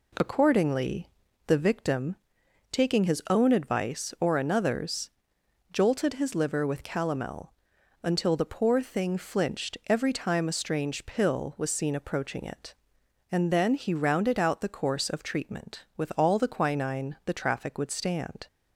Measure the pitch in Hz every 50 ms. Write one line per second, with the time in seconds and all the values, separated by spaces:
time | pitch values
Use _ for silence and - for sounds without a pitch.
0 | _ _ _ - - - - - 277 311 269 214 165 147 135 131 131 127 - -
1 | 170 _ _ _ _ _ _ _ _ - 165 147 147 190 233 - _ 170 135 127
2 | 127 160 185 _ _ _ _ _ _ _ _ _ _ _ - - 262 262 - 220
3 | 190 175 156 - - - 185 208 247 262 254 196 147 - 120 117 101 113 143 -
4 | - - - _ 170 175 160 143 135 143 180 226 202 139 120 - - 160 - -
5 | - - _ _ _ _ _ _ _ _ _ _ _ _ - - 190 220 262 -
6 | - 294 - 262 285 262 - 165 156 151 160 147 147 139 139 135 - - - 170
7 | 170 165 147 131 120 - 76 76 - - _ _ _ _ _ _ _ _ _ _
8 | - 170 175 175 - 180 165 151 156 - - - 220 226 240 262 254 - - 202
9 | 185 180 180 185 - - - 202 170 131 - - - - - - _ - 214 233
10 | 262 269 254 - - 185 170 170 165 160 165 - - - 160 151 143 143 139 -
11 | - - - - 208 170 131 127 - 139 - - 156 - - - 160 151 143 143
12 | _ - - 139 135 - - - - - - _ - - - _ _ _ _ _
13 | _ _ _ _ _ _ 180 180 175 170 175 170 180 220 262 285 - - 175 151
14 | 147 147 147 170 202 254 247 202 175 165 151 - - 202 - - - 139 135 139
15 | - - - - - - - 156 - - - - - - - - - _ _ -
16 | 156 - - - 156 170 196 220 247 240 - - 165 147 147 143 135 135 135 135
17 | 135 135 151 - _ - 175 - - 131 127 127 - 139 _ - 143 - - -
18 | - - 180 165 - - - - - _ _ _ _ _ _